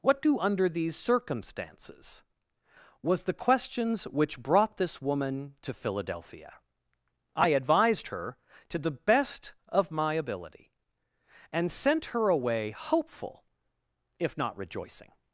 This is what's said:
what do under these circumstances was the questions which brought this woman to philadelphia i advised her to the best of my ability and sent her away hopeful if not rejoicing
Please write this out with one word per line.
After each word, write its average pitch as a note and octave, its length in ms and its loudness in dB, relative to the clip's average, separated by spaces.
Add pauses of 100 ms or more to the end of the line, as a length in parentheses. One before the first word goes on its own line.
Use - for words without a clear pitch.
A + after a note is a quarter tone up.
what C4+ 200 4
do D4 180 2
under F#3+ 320 2
these E3 260 -2
circumstances - 1300 -6 (760)
was E3+ 220 2
the F#3 100 -2
questions A#3 720 0
which C#3+ 340 0
brought F3 380 2
this F3+ 220 -4
woman C#3 640 -2
to B2+ 120 -6
philadelphia F2 800 -6 (800)
i F3 140 4
advised D#3+ 580 4
her F2+ 300 -8 (320)
to F3 80 -4
the D3+ 140 0
best - 600 0 (140)
of F#3 240 2
my D#3 220 -2
ability G#2 580 -6 (800)
and E3+ 200 -2
sent D#4 340 0
her A3+ 220 0
away A#2 440 2
hopeful - 720 -4 (760)
if - 180 -4
not A#2+ 220 -4
rejoicing - 540 -10 (220)